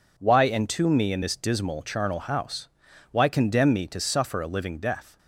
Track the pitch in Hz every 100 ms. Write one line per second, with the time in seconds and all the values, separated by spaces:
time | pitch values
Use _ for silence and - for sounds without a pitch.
0 | _ _ 101 127 135 110 107 - 170 143
1 | 101 95 92 - 110 113 95 78 - 113
2 | 104 87 - 135 - - - _ _ -
3 | _ 113 143 139 113 117 143 107 85 92
4 | - 143 127 95 82 95 92 80 107 -
5 | - _